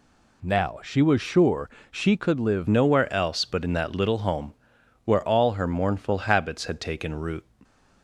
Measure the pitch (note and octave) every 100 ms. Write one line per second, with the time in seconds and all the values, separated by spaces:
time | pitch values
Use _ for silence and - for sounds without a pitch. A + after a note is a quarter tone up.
0 | _ _ _ _ F2 G2 D#2 A1 - C3+
1 | D3+ C3 - F3 D#3 D2 D2 - - -
2 | F#3+ G#3 - C#3+ A2 G2 F2 A2 C#3+ C#3
3 | - G2 E2+ - - F2+ F2 E2+ D#2+ F2+
4 | G2 A2 G#2 D#2 D2 - _ _ _ _
5 | - G#2 - A2+ A#2+ G2 F2 F2 F#2+ G2
6 | - G2 G#2+ G2+ E2 D2+ - E2 - D#2+
7 | D#2+ D2+ E2 D#2+ _ _ - _ _ _